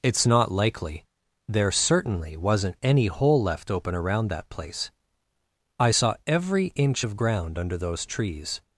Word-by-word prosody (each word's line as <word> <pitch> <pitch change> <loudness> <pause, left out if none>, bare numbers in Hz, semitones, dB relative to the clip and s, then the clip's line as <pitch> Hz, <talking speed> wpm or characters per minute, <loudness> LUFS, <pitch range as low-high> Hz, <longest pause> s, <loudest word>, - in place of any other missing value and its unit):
"It's 125 -3 +3
not 120 -3 +5
likely. 95 -5 -2 0.4
There 105 -2 +1
certainly 95 - +1
wasn't 95 +2 0
any 130 -3 +4
hole 140 +7 +3
left 95 - -4
open 90 -2 -3
around 100 +5 -1
that 80 -5 -8
place. - - -7 0.9
I 120 -2 +5
saw 110 0 +4
every 185 +4 +1
inch 135 -4 +1
of 105 -4 -5
ground 100 -7 -2
under 90 +1 -4
those 85 -1 -5
trees.... 85 -9 -5
105 Hz, 150 wpm, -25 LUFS, 90-125 Hz, 0.9 s, not